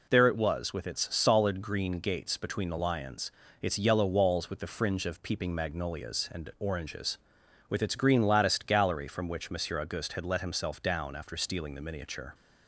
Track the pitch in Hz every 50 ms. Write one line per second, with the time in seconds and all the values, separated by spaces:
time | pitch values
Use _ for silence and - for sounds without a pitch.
0 | _ _ 123 123 123 123 - 110 110 101 80 62 - - - 95 - 92 80 -
1 | - - - - - 131 113 110 107 101 95 95 98 104 104 98 95 92 90 87
2 | 87 104 92 82 - - - - - - - 110 95 85 82 80 87 87 85 78
3 | 67 67 62 - - - _ _ - - - _ - 95 - - 101 113 110 110
4 | 104 95 90 101 98 92 90 87 82 - 98 - 87 85 - - 117 101 98 92
5 | - 87 82 - - - 110 - 101 90 85 82 80 76 73 87 87 87 85 73
6 | 60 57 57 - - - - 87 78 - - _ 107 98 95 87 80 73 - -
7 | - - - - _ _ _ _ _ _ - _ _ _ 107 101 110 101 - -
8 | 131 135 135 123 110 101 104 107 101 92 - - - - 107 104 101 92 85 73
9 | 71 73 - - 92 85 85 80 - - - 82 - - 85 78 76 - - 82
10 | 76 - - 90 82 87 92 87 - 87 82 - - 78 73 - - 92 87 82
11 | 76 69 69 73 78 - 80 73 - - 95 87 78 73 69 69 73 80 80 73
12 | - - - - 64 67 - _ _ _ _ _ _